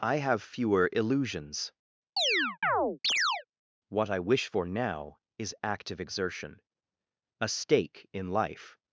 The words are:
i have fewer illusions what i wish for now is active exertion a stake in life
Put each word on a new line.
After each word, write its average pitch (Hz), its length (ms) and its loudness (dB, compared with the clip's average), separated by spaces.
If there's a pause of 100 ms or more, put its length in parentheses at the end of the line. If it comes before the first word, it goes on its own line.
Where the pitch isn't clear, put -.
i 123 140 2
have 131 240 2
fewer 101 520 4
illusions 101 800 0 (2250)
what 104 200 2
i 95 120 0
wish 110 260 4
for 92 180 0
now 87 520 -4 (200)
is 104 240 -8
active 101 380 -4
exertion 90 640 -6 (800)
a 110 80 0
stake - 640 2
in 92 180 -4
life 92 480 -4 (140)